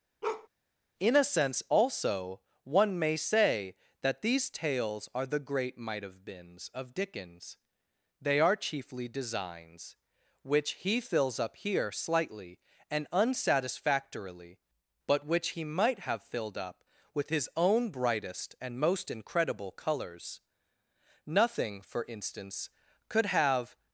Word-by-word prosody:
In 230 +7 +4
a 290 - +9
sense 150 - +2
also 95 - +2 0.2
one 190 +6 +4
may 155 -1 +2
say 145 - +3 0.3
that 135 +7 0
these 260 +4 +3
tales 125 - -2
are 130 +1 -1
the 150 +3 0
great 135 -3 -3
might 110 -3 -5
have 95 -1 -13
beens 90 -1 -12
of 130 -1 -9
Dickens. 95 - -6 0.6
They 145 0 +3
are 170 +6 +7
chiefly 135 - -5
designs 90 -10 -7 0.5
which 145 +2 +2
he 215 +6 0
fills 135 - +1
up 115 - -3
here 205 -1 0
slightly 110 - -2 0.3
and 150 0 -1
unsatisfactorily, 135 - 0 0.5
but 145 0 +2
which 170 +2 +1
he 165 -1 -5
might 195 +9 +2
have 115 - -3
filled 110 -4 -6
up 90 -1 -8 0.3
with 145 -1 -2
his 150 -3 +1
own 210 +7 +4
brightest 120 - -2
and 125 -1 -6
most 180 +5 +2
incredible 110 - -1
colours. 90 - -5 0.8
Nothing, 165 - +2
for 115 +4 -5
instance, 100 -3 -6 0.4
could 225 0 +3
have 135 -10 +2
135 Hz, 125 wpm, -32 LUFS, 105-170 Hz, 0.8 s, a